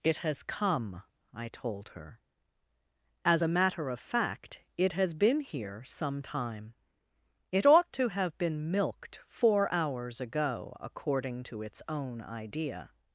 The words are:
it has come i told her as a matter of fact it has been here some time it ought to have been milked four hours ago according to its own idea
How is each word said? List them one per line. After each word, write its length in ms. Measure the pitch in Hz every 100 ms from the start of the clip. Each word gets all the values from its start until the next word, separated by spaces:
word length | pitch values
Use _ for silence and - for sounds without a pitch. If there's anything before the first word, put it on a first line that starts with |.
it 140 | 165 156
has 240 | 165 147
come 640 | - - 202 147 110 90 - _ _
i 160 | - 117
told 420 | - 123 101 101
her 320 | - 78 113 _ _ _ _ _ _ _ _ _ _
as 200 | 175 170
a 100 | 165
matter 380 | 170 190 180 143
of 100 | 123
fact 640 | - 240 156 95 - - _ -
it 160 | 180
has 200 | 170 185
been 280 | 156 208 294
here 420 | 277 143 101 101
some 400 | 127 - 143 139
time 520 | - 143 120 107 107 - _ _ _ _ _ _ _
it 160 | 185 285
ought 240 | 320 349
to 140 | - 247
have 320 | 180 180 -
been 320 | 170 151 156
milked 460 | 190 147 - - - -
four 420 | - 233 202 202
hours 480 | 175 156 127 123 117
ago 560 | 123 151 147 107 - -
according 680 | - - - 135 127 123
to 180 | 123 110
its 200 | 107 - -
own 320 | 156 131 117
idea 720 | - 113 107 151 156 92 65 _ _